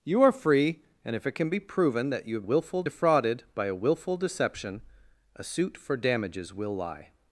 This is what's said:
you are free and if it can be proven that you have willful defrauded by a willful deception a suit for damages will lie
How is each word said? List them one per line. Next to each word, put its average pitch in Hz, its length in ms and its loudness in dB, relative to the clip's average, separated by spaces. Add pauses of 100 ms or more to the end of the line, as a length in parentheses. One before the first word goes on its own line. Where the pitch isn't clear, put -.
you 208 200 4
are 269 80 8
free 156 500 2 (240)
and 113 100 -4
if 110 120 -4
it 135 60 -4
can 160 160 -2
be 190 100 -2
proven 139 500 0
that 113 180 -4
you 110 60 -4
have 107 120 -4
willful 165 420 -2
defrauded 131 600 0 (120)
by 101 120 -2
a 95 80 -2
willful 160 420 -2
deception 117 640 -4 (560)
a 98 60 -14
suit - 340 -4
for - 180 -4
damages 98 580 -2
will 104 220 -6
lie 82 360 -8 (200)